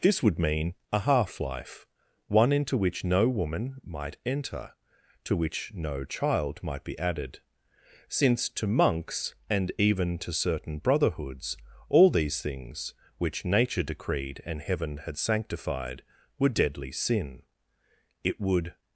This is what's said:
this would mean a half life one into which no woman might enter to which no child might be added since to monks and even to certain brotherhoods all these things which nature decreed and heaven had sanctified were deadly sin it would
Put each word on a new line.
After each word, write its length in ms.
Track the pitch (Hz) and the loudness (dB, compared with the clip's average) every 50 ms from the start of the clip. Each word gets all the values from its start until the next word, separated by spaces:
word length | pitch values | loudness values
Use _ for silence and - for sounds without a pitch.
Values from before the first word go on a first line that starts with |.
this 220 | - 190 208 - - | 4 4 2 4 2
would 160 | 107 82 - | 2 4 4
mean 340 | 82 76 78 78 78 87 - _ _ _ | 2 2 2 0 0 -2 -4 _ _ _
a 80 | - 104 | -4 0
half 400 | 95 135 139 127 104 - - - | 2 2 2 2 2 0 -4 -6
life 460 | 78 67 65 64 - - - - - _ _ _ _ _ _ _ _ | -4 -4 -4 -6 -10 -12 -16 -20 -20 _ _ _ _ _ _ _ _
one 240 | _ 101 107 117 135 | _ 4 6 6 6
into 240 | 143 143 147 - 143 | 4 2 2 0 0
which 280 | 110 95 90 - - - | 2 2 2 0 0 0
no 260 | 90 90 92 110 127 | 2 4 4 4 4
woman 480 | 127 107 85 76 80 90 117 135 131 131 - | 2 0 0 0 0 -2 -4 -6 -8 -10 -10
might 340 | - 82 73 73 73 - _ _ | -8 -6 -6 -6 -6 -8 _ _
enter 460 | 113 135 147 139 - - 65 55 - - _ _ _ _ _ _ _ _ _ _ | -4 -4 -4 -4 -4 -6 -8 -8 -10 -16 _ _ _ _ _ _ _ _ _ _
to 120 | - 104 | -2 0
which 360 | 85 82 78 - - - - 110 | 0 0 -2 -2 -6 -10 -8 -8
no 300 | 95 80 76 71 69 67 | -6 -4 -4 -4 -4 -6
child 540 | - - - 143 151 131 90 76 71 73 - - | -6 -6 -2 0 0 0 0 0 -2 -4 -6 -6
might 200 | 80 69 69 _ | -6 -6 -6 _
be 140 | 73 71 | -8 -6
added 420 | - 82 90 82 76 69 64 - - _ _ _ _ _ _ _ _ _ _ - - - _ | -2 -2 -2 -2 -2 -6 -8 -10 -16 _ _ _ _ _ _ _ _ _ _ -20 -20 -16 _
since 400 | - - 147 127 120 - - - | -2 0 2 2 2 2 -2 -6
to 180 | _ - 113 | _ -4 -2
monks 680 | 98 107 143 175 131 82 82 82 - - - - - - _ _ | 0 2 4 4 4 2 0 -4 -6 -8 -8 -8 -10 -10 _ _
and 240 | _ 107 98 95 87 - | _ 0 0 0 -2 0
even 400 | - 104 104 104 92 90 87 87 | 2 2 2 4 2 0 -2 -2
to 160 | 85 - - 82 | -4 -4 -6 -4
certain 460 | - - 90 82 76 - - 76 73 | -2 0 0 -2 -2 -4 -6 -8 -2
brotherhoods 760 | - 127 139 151 156 110 - - 73 67 65 64 - - - - - - - - - | 0 2 2 4 2 2 0 -2 -8 -8 -8 -10 -10 -12 -12 -12 -14 -20 -20 -20 -6
all 220 | - - 156 185 185 | 4 8 8 8 10
these 320 | 120 87 78 73 - - | 8 4 2 2 -2 -4
things 520 | - 76 67 67 64 58 - - - - - _ _ _ _ _ | -4 -4 -4 -4 -10 -12 -12 -10 -12 -12 -12 _ _ _ _ _
which 260 | 87 80 - - - | -2 -2 -2 -2 -2
nature 380 | 90 95 107 127 123 - 95 80 | 2 2 2 2 2 0 -4 -4
decreed 580 | 69 78 - - - 78 69 69 67 69 - - | -4 -6 -6 -4 -4 -4 -2 -4 -6 -10 -10 -8
and 180 | 82 82 78 | -6 -6 -6
heaven 360 | - - 92 82 82 76 73 73 - | -2 -4 -2 -2 -2 -4 -4 -6 -8
had 120 | 82 73 | -8 -6
sanctified 840 | - - - 110 107 107 _ - - - 80 71 65 65 64 64 - - _ _ _ _ _ _ _ | -4 -2 -2 -2 -2 -2 _ -8 -6 -4 -4 -4 -4 -6 -8 -10 -12 -16 _ _ _ _ _ _ _
were 100 | 135 139 | 0 0
deadly 420 | 113 - 80 71 69 71 67 67 | 4 2 2 2 2 -4 -8 -8
sin 520 | - - - - 120 107 80 69 65 65 _ _ _ _ _ _ _ _ _ _ _ _ _ _ _ _ - | -6 -6 -2 0 0 0 0 -4 -8 -14 _ _ _ _ _ _ _ _ _ _ _ _ _ _ _ _ -4
it 180 | 95 90 - | -4 -2 0
would 320 | 104 95 92 90 82 82 - _ _ _ _ | 0 2 2 2 0 -2 -12 _ _ _ _